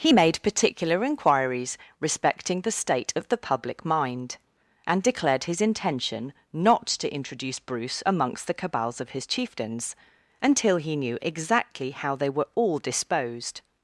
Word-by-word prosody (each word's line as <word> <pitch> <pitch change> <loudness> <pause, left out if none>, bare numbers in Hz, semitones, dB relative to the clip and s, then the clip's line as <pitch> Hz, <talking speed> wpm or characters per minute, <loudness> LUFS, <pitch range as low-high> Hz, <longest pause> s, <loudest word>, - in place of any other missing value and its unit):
He 315 -1 +8
made 165 - +7
particular 195 -3 +2
inquiries 135 - +2 0.2
respecting 180 +4 0
the 225 - -1
state 130 - 0
of 160 - -2
the 240 - +2
public 135 - -4
mind; 125 -6 -1 0.5
and 175 +4 +2
declared 140 - +2
his 170 +3 -3
intention 140 - 0 0.2
not 215 +10 +5
to - - 0
introduce 130 -2 -6
Bruce 125 0 -5
amongst 175 -6 0
the 175 - 0
cabals 120 -10 -3
of 130 - -7
his 135 -2 -6
chieftains 120 - -3 0.5
until 230 -9 +5
he 155 -1 -3
knew 120 -4 -2
exactly 160 - 0
how 140 -1 -3
they 140 0 0
were 145 +1 -1
all 210 -11 +2
disposed. 120 -1 -2
150 Hz, 145 wpm, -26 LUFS, 130-190 Hz, 0.5 s, He